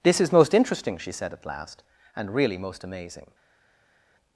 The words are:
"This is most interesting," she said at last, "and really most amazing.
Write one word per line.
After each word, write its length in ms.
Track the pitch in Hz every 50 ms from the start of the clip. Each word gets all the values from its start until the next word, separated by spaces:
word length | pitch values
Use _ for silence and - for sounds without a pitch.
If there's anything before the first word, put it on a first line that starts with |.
| -
"This 160 | 170 175 -
is 120 | 190 156
most 240 | 180 170 151 - -
interesting," 420 | 220 254 - - - - - 95
she 140 | 82 - 90
said 200 | 87 - 98 87
at 140 | 87 - -
last, 380 | 80 71 71 78 - - _ _ _ _ _ _ _ _
"and 180 | - 107 98 104
really 240 | 135 143 117 95
most 260 | 90 92 95 92 - -
amazing. 460 | 92 95 90 87 87 - - - _ _ _ _ _ _ _ _ _ _ _ _ _ _ _ _ _ _ _ _ _ _